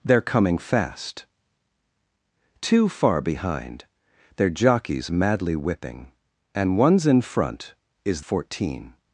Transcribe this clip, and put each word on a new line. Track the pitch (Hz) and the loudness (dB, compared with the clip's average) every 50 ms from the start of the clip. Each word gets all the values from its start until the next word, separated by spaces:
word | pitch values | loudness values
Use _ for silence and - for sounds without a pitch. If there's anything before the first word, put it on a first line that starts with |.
| _ | _
They're | - 127 117 | 4 2 2
coming | - - - 120 101 90 87 | 2 0 2 2 2 2 0
fast! | 82 - - - 117 90 65 - - - - - - - _ _ _ _ _ _ _ _ _ _ _ _ _ _ _ _ _ _ _ _ _ _ _ _ _ _ _ | -2 -2 -2 -2 -2 -2 -4 -10 -14 -16 -16 -16 -18 -20 _ _ _ _ _ _ _ _ _ _ _ _ _ _ _ _ _ _ _ _ _ _ _ _ _ _ _
Two | - - 226 233 220 190 | -2 2 4 4 4 2
far | - - - 120 90 73 | 0 2 2 2 2 2
behind; | 67 82 78 76 95 92 78 67 62 62 60 64 - _ _ _ _ _ _ _ _ _ _ | -2 -2 -4 -4 -4 -6 -6 -6 -8 -12 -14 -16 -18 _ _ _ _ _ _ _ _ _ _
their | - 101 92 | 0 0 0
jockeys | 80 - 113 127 123 117 - - 78 65 65 - | 2 4 4 4 4 4 0 -4 -6 -6 -4 -2
madly | 82 87 92 104 110 101 92 87 82 | 0 0 2 2 0 -2 -2 -4 -4
whipping | 76 71 85 82 _ - 65 60 64 64 65 _ _ _ _ _ _ _ _ _ | -2 -2 -4 -6 _ -10 -14 -14 -16 -18 -20 _ _ _ _ _ _ _ _ _
And | 101 98 95 92 | -2 0 0 2
one's | 98 127 156 185 196 151 | 4 4 4 4 4 4
in | 151 131 127 | 4 4 4
front, | 120 - - 117 85 64 - - - - - _ _ _ _ _ _ | 2 0 -2 -2 -2 -2 -6 -12 -16 -20 -20 _ _ _ _ _ _
is | 101 92 76 | -4 -4 -4
Fourteen? | - - 101 90 - _ - - 107 80 65 58 57 55 _ _ _ _ | -4 -4 -4 -4 -4 _ -8 -6 -6 -6 -6 -8 -12 -16 _ _ _ _